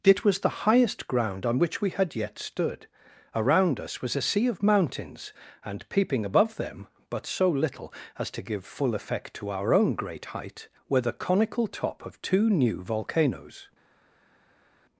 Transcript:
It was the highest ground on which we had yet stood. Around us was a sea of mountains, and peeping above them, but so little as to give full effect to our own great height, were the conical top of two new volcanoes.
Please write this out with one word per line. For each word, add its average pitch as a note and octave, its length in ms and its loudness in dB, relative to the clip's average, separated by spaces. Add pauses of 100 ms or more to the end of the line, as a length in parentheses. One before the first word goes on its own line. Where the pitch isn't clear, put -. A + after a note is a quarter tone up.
It G3 220 6
was G3 140 4
the - 260 -2
highest A#3+ 420 4
ground G#2 380 -2
on A#2+ 140 2
which E3 200 0
we G3+ 120 0
had F#3 240 -2
yet G#2+ 240 -4
stood. - 480 -4 (480)
Around C#3+ 440 4
us D#2+ 220 -10
was B2 140 -4
a C#3+ 60 -2
sea A3+ 260 0
of A3+ 160 -2
mountains, F#3+ 680 0 (320)
and G2+ 260 -8
peeping C3+ 360 0
above D#3 300 2
them, - 320 -8 (220)
but - 180 -6
so F#3 220 0
little C#3+ 440 -2 (240)
as - 140 -4
to - 100 -8
give G2 240 -6
full B2+ 300 -2
effect - 400 -6
to G2+ 140 -6
our G2 240 0
own F3 220 4
great E2+ 300 -8
height, - 440 -10 (200)
were C3 120 4
the A#2 120 -2
conical G#3 540 0
top - 380 -6
of - 160 -12
two G#3+ 280 2
new B2 320 2
volcanoes. G#2+ 880 -2 (1300)